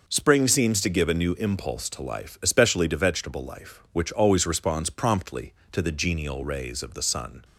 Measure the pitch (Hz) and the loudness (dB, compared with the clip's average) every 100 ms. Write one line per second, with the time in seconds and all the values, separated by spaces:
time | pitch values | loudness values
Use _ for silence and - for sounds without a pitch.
0 | _ - - 143 131 139 117 107 107 90 | _ 0 4 4 4 4 2 2 0 2
1 | 82 82 85 - 104 98 - 57 - - | 2 2 0 0 -2 -2 -4 -6 -8 -8
2 | 64 53 - - - - 117 87 82 78 | -8 -8 -10 -6 2 6 6 4 2 2
3 | 90 82 - 65 64 - - - _ 85 | 0 0 -8 -10 -10 -14 -18 -20 _ -4
4 | 85 - 107 92 90 80 87 80 80 - | -2 2 4 4 2 0 0 -2 -4 -2
5 | 123 101 - 64 64 _ _ - 85 76 | 0 0 -2 -12 -12 _ _ -4 -4 -2
6 | 87 82 73 67 67 69 62 60 64 - | -2 -2 -4 -6 -6 -6 -6 -10 -10 -6
7 | - - 57 57 _ | -4 -4 -8 -16 _